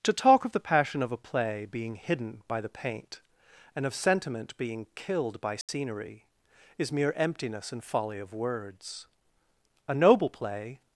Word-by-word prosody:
To 215 - +4
talk 265 +1 +8
of 255 - -3
the 210 - +1
passion 145 -6 +3
of 125 - -3
a 120 - -3
play 115 -4 -3
being 115 -1 -6
hidden 110 -4 -4
by 115 0 -2
the 110 0 -7
paint, - - -8 0.5
and 135 - -2
of 135 - -2
sentiment 165 -13 0
being 110 -3 -6
killed 170 - -3
by 105 -1 -3
scenery, 110 -4 -7 0.5
is - - -2
mere 145 0 +2
emptiness 145 -11 -3
and 120 -3 -9
folly 110 -1 -2
of 100 +1 -11
words. 110 -4 -6 0.8
A - - 0
noble - - +8
play 105 +6 -8
120 Hz, 165 wpm, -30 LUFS, 110-145 Hz, 0.8 s, talk